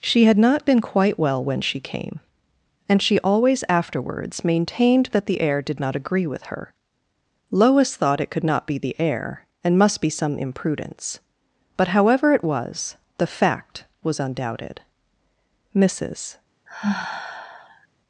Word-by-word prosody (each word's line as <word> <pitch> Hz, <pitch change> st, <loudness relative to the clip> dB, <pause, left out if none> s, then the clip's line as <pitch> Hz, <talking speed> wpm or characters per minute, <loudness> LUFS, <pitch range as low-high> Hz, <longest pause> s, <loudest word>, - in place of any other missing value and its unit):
She 235 Hz, -1 st, +5 dB
had 220 Hz, -1 st, +6 dB
not 255 Hz, +7 st, +4 dB
been 265 Hz, -5 st, +5 dB
quite 200 Hz, -1 st, +1 dB
well 135 Hz, -5 st, 0 dB
when 135 Hz, -1 st, -3 dB
she 135 Hz, -, -1 dB
came; -, -, -10 dB, 0.7 s
and 200 Hz, 0 st, +5 dB
she 200 Hz, -2 st, +4 dB
always 235 Hz, +7 st, +3 dB
afterwards 170 Hz, -7 st, -3 dB
maintained 240 Hz, +10 st, +2 dB
that 205 Hz, -1 st, 0 dB
the 190 Hz, -, -1 dB
air 145 Hz, -3 st, +1 dB
did 145 Hz, 0 st, -6 dB
not 135 Hz, -1 st, -3 dB
agree 185 Hz, +6 st, -2 dB
with 130 Hz, -5 st, -8 dB
her. -, -, -11 dB, 0.8 s
Lois 260 Hz, +5 st, +5 dB
thought 140 Hz, -2 st, +1 dB
it 150 Hz, -, -4 dB
could 165 Hz, -, -4 dB
not 155 Hz, -2 st, 0 dB
be 145 Hz, -3 st, -4 dB
the 130 Hz, -2 st, -5 dB
air, 160 Hz, -2 st, -3 dB, 0.2 s
and 175 Hz, +1 st, +3 dB
must 205 Hz, +1 st, +4 dB
be 155 Hz, -, +1 dB
some 155 Hz, -2 st, -3 dB
imprudence; 135 Hz, +3 st, -6 dB, 0.6 s
but 185 Hz, -1 st, +2 dB
however 240 Hz, -, +5 dB
it 270 Hz, -, +2 dB
was, 155 Hz, -4 st, -4 dB, 0.2 s
the -, -, +1 dB
fact -, -, -2 dB, 0.2 s
was 155 Hz, -2 st, -3 dB
undoubted. 130 Hz, -4 st, -7 dB, 0.9 s
Missus. 195 Hz, -2 st, -1 dB
175 Hz, 145 wpm, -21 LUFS, 145-215 Hz, 0.9 s, had